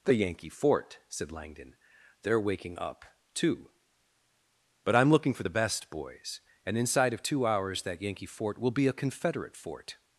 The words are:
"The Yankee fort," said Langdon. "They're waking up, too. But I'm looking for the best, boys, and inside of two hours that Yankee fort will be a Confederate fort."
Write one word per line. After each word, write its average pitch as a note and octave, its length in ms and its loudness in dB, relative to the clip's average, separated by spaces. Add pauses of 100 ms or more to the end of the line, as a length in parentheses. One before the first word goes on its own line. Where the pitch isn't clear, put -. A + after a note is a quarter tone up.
"The C3+ 100 6
Yankee F2+ 340 -2
fort," - 580 0
said D2+ 240 -8
Langdon. D2+ 460 -14 (460)
"They're A2 160 4
waking F#2 380 -2
up, - 280 -8 (280)
too. - 380 -2 (1120)
But G#2+ 120 2
I'm C3 160 8
looking D3 220 4
for A2 100 -6
the F#2+ 80 -2
best, A2 400 -2
boys, C2+ 520 -12 (240)
and G#2 120 -2
inside B2 360 2
of - 80 -8
two C3+ 240 0
hours F#2+ 380 0
that F2+ 180 -6
Yankee G2 240 -6
fort G#2 320 -6
will A#2+ 140 0
be C3+ 160 2
a B2+ 60 0
Confederate C#3+ 640 -4
fort." - 420 -12 (200)